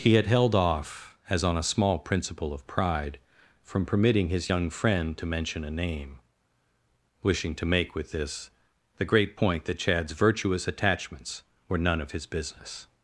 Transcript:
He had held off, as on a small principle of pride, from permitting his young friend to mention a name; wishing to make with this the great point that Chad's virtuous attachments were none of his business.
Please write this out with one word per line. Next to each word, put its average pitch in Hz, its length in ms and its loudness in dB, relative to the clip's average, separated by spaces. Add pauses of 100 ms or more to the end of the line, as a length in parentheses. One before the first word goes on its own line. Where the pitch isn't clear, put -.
He 113 140 6
had 107 100 4
held 120 300 4
off, 82 600 0 (140)
as 90 140 0
on 85 140 0
a 80 60 -2
small 98 360 0
principle 82 560 -4
of - 100 -14
pride, 78 540 -2 (420)
from 95 240 -4
permitting 104 440 2
his 90 200 -2
young 90 240 0
friend 85 460 0
to 85 100 -8
mention 82 380 -4
a 80 60 -8
name; 78 500 -6 (1000)
wishing 85 360 0
to - 80 -4
make 87 320 2
with 78 160 -6
this 76 360 -6 (480)
the - 140 -2
great 107 280 4
point 87 320 2
that 90 120 -4
Chad's 85 320 0
virtuous 98 560 2
attachments - 800 -2 (240)
were 90 100 0
none 85 220 2
of 71 100 -10
his 80 160 -8
business. - 640 -10 (160)